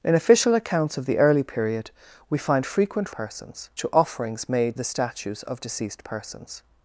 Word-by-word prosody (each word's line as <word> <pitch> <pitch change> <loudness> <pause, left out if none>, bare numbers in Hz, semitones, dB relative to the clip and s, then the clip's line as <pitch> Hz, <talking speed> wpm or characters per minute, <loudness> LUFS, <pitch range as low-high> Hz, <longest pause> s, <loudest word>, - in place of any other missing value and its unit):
In 165 - +4
official 230 +7 +7
accounts 165 -9 -1
of 135 - -5
the 130 - 0
early 145 -1 +6
period 110 -2 -4 0.4
we 150 - 0
find 140 -2 +1
frequent 200 +3 -1
persons 110 -5 -11
to - - -4
offerings 120 -8 +1
made 120 -2 0
the 125 +1 -7
statues 115 -5 -4
of 130 -1 -8
deceased 110 -3 -7
persons. - - -11
130 Hz, 165 wpm, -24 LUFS, 115-160 Hz, 0.4 s, official